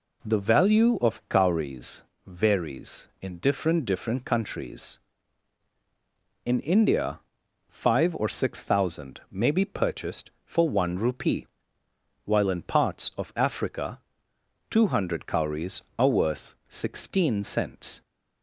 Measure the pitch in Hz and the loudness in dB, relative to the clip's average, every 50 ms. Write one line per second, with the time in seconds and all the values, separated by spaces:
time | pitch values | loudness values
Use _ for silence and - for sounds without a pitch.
0 | _ _ _ _ - 110 110 104 98 104 110 127 175 208 214 214 226 240 240 - | _ _ _ _ -2 0 0 0 2 4 4 4 6 4 4 4 4 4 2 2
1 | - 113 - - _ _ - 101 95 92 87 80 76 69 65 64 60 - - - | 0 0 0 -2 _ _ 2 4 4 4 2 0 -2 -4 -8 -8 -8 -8 -10 -10
2 | _ _ _ _ _ 95 90 87 107 107 104 92 85 78 67 60 57 - - - | _ _ _ _ _ -18 -4 0 2 2 2 2 0 -4 -8 -10 -10 -10 -12 -12
3 | - _ _ _ - 95 90 87 - 135 139 - - 160 165 170 127 104 95 - | -12 _ _ _ -10 -10 -10 -2 -2 -2 -2 0 0 0 0 0 2 0 -2 -2
4 | - 113 120 131 - - 123 117 107 - - 82 69 60 57 - - - - - | 0 -4 -4 -4 -2 0 0 0 0 -4 -6 -8 -8 -8 -8 -8 -8 -8 -8 -10
5 | _ _ _ _ _ _ _ _ _ _ _ _ _ _ _ _ _ _ _ _ | _ _ _ _ _ _ _ _ _ _ _ _ _ _ _ _ _ _ _ _
6 | _ _ _ _ _ _ _ _ _ 120 123 120 - 139 180 220 220 156 104 78 | _ _ _ _ _ _ _ _ _ -2 -2 0 0 2 2 4 4 4 2 2
7 | 69 69 73 - _ _ _ _ _ _ _ _ _ _ - - - 120 113 127 | 0 -4 -6 -8 _ _ _ _ _ _ _ _ _ _ -18 0 2 2 4 4
8 | 156 180 170 - 107 104 - - 135 - - - - - 107 101 95 90 - - | 2 0 0 -2 -2 -2 0 0 0 -2 -2 -6 -2 0 0 2 2 -2 -4 -8
9 | 71 67 64 - - _ - 95 113 135 151 180 196 - _ - 113 87 - - | -12 -14 -14 -18 -20 _ -4 0 0 0 2 0 -2 -2 _ -2 -2 -2 -2 -4
10 | - 85 - - - - _ _ _ _ - 170 170 156 107 98 90 87 90 92 | -8 -6 -8 -8 -12 -14 _ _ _ _ 0 0 2 2 2 0 0 0 0 -2
11 | 107 123 123 _ - 170 117 73 - _ _ _ _ _ _ _ _ _ _ _ | -2 -2 -2 _ -2 -2 -2 -2 -4 _ _ _ _ _ _ _ _ _ _ _
12 | _ _ _ _ _ - 107 107 104 98 92 87 - - - 151 135 101 - - | _ _ _ _ _ 0 2 2 2 2 0 -2 -6 0 0 2 2 2 -2 -4
13 | - - _ - 95 - _ 113 127 139 - - 110 92 - - 73 78 120 - | -6 -6 _ -6 -8 -6 _ 0 0 0 0 -4 -6 -4 -4 -4 -6 -6 -8 -10
14 | _ _ _ _ _ _ _ _ _ _ _ _ _ _ - 220 226 170 135 110 | _ _ _ _ _ _ _ _ _ _ _ _ _ _ 2 2 2 4 2 0
15 | 95 85 85 76 - - - 85 78 78 76 78 82 92 - - - _ _ - | 0 0 -4 -4 -4 -2 0 0 0 0 -2 -4 -2 -2 -2 -4 -4 _ _ 0
16 | 123 143 123 98 82 78 76 - - - - _ _ _ - - - - - - | 2 2 4 4 2 2 0 -4 -10 -18 -20 _ _ _ -2 -2 -2 0 -2 -2
17 | - - - 196 180 143 110 101 104 - - 120 92 65 - _ - - - - | -4 -2 0 0 0 2 0 0 0 0 0 0 -2 -4 -8 _ -2 -2 -2 -2
18 | _ _ _ _ _ _ _ _ | _ _ _ _ _ _ _ _